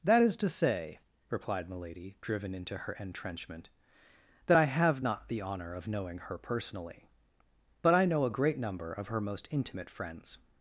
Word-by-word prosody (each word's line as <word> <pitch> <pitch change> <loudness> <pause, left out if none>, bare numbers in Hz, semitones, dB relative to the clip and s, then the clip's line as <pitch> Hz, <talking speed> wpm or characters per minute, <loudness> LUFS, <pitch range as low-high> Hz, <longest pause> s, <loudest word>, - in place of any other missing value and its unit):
"That 225 +6 +8
is 230 -4 +5
to 200 - +2
say," 115 - +1 0.3
replied 95 -4 -3
Milady, 90 +1 -11
driven 100 -4 -4
into 90 -1 -7
her - - -6
entrenchment, 90 -4 -9 0.8
"that 175 - +10
I 160 - +10
have 155 -1 +4
not 125 - -2
the 115 -2 -3
honor 95 -3 -6
of 90 +4 -9
knowing 95 -5 -4
her - - -8
personally; 100 -8 -5 0.7
but 170 0 +8
I 185 +1 +7
know 155 -6 +3
a 125 0 -1
great 145 +2 +3
number 90 -8 -5
of 100 +1 -7
her 110 0 -2
most 100 -1 -5
intimate 140 -5 -3
friends. - - -7
105 Hz, 175 wpm, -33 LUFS, 90-145 Hz, 0.8 s, that